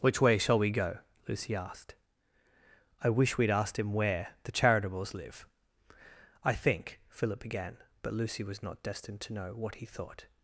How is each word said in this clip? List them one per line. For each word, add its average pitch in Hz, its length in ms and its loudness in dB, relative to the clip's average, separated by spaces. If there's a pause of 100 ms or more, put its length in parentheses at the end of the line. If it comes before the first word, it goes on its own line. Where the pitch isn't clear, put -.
'Which 135 180 4
way 117 200 8
shall 117 180 4
we 104 140 4
go?' 98 260 -2 (300)
Lucy 113 280 -4
asked. - 380 -10 (1080)
'I 123 80 2
wish 127 260 4
we'd 110 140 4
asked 104 260 0
him 104 160 -2
where 104 400 0 (100)
the - 80 -8
Charitables 98 640 4
live.' 78 340 -12 (960)
'I 127 120 2
think,' - 520 0
Philip - 320 -2
began; 101 380 -6 (260)
but 104 120 -4
Lucy 113 280 -2
was 98 200 -8
not - 200 -8
destined 104 380 -8
to - 140 -10
know 98 200 -6
what 110 220 -6
he 123 100 -12
thought. - 400 -12 (180)